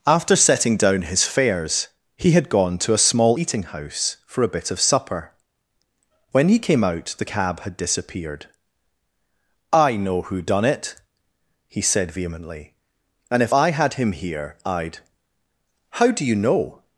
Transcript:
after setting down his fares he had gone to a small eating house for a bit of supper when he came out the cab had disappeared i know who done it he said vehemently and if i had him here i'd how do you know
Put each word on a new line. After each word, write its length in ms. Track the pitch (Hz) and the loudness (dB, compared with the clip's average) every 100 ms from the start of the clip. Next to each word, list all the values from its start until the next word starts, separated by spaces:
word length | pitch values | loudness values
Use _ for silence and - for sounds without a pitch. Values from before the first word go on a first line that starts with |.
| - | 4
after 280 | 165 - | 2 4
setting 420 | 190 - 131 120 107 | 4 4 4 2 2
down 260 | 101 95 | 2 2
his 200 | 82 92 | -2 -2
fares 640 | - - 131 90 80 - - _ _ _ | 0 0 0 0 -2 -6 -6 _ _ _
he 140 | 180 | 4
had 180 | 170 139 | 4 4
gone 300 | 104 92 87 | 2 2 0
to 140 | - | 0
a 140 | 110 - | 2 2
small 320 | 120 113 123 | 4 2 2
eating 280 | 170 117 | -2 -6
house 520 | 87 80 73 - - - _ | -6 -12 -12 -8 -8 -8 _
for 160 | - | -2
a 100 | 113 | -2
bit 180 | 85 - | -2 -6
of 80 | 92 | -2
supper 540 | - 131 - 87 - _ _ _ _ _ _ _ _ _ _ | 0 0 -2 -10 -10 _ _ _ _ _ _ _ _ _ _
when 160 | 131 165 | 2 4
he 120 | 226 | 2
came 240 | - 143 | 2 2
out 320 | 95 85 - - | 2 -2 -8 -10
the 60 | |
cab 380 | - 104 92 85 | -6 -2 -2 -4
had 180 | 101 87 | -10 -8
disappeared 720 | 87 - - 95 82 73 - _ _ _ _ _ _ _ _ _ _ _ _ | -4 -4 -6 -10 -10 -12 -16 _ _ _ _ _ _ _ _ _ _ _ _
i 240 | 160 147 110 | 2 2 0
know 260 | 98 92 | -2 -2
who 200 | - 92 | -4 -6
done 240 | 85 101 117 | -2 0 0
it 300 | 151 - - _ _ _ _ _ _ _ | -2 -8 -16 _ _ _ _ _ _ _
he 140 | 107 | -4
said 320 | - 104 87 | -2 0 -2
vehemently 640 | 87 87 82 82 78 73 _ _ _ _ _ _ | -6 -8 -8 -12 -14 -16 _ _ _ _ _ _
and 100 | 123 | 0
if 120 | 117 | 2
i 180 | 139 165 | 2 2
had 240 | 156 143 | 0 -2
him 200 | - 117 | 0 -2
here 420 | 78 90 76 73 - 95 | -2 -6 -6 -8 -10 -6
i'd 320 | 90 82 - _ _ _ _ _ _ _ _ _ - | -6 -6 -10 _ _ _ _ _ _ _ _ _ 0
how 120 | 240 | 2
do 160 | 254 135 | 2 0
you 80 | |
know 480 | 104 110 170 69 - _ | 2 2 0 -2 -10 _